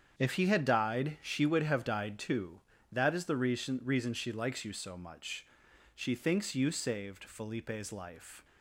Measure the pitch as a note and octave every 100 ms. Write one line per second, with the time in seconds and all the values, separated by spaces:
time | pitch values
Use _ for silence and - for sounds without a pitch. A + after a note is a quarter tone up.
0 | _ - C3 - F#3 G#3 C3 A2+ A2 A#2+
1 | D3 D3+ - - D3 D#3+ D#3 C3+ A#2 G#2+
2 | G#2 G#2 - B2+ F2 F2 _ _ _ A#2
3 | C#3 F3 F3 C#3 B2+ A#2+ - C3 A#2+ C3
4 | A#2+ A2+ A#2+ A2 B2 C3 G#2+ G2 F#2+ F2+
5 | F2 D2+ - - - - - - - -
6 | - A#2+ D#3+ F#3+ G3+ C3+ C#3 - - G#2+
7 | G2 F#2+ - - G#2+ A2+ A2 A2 G2+ G#2
8 | F2 E2 - - - _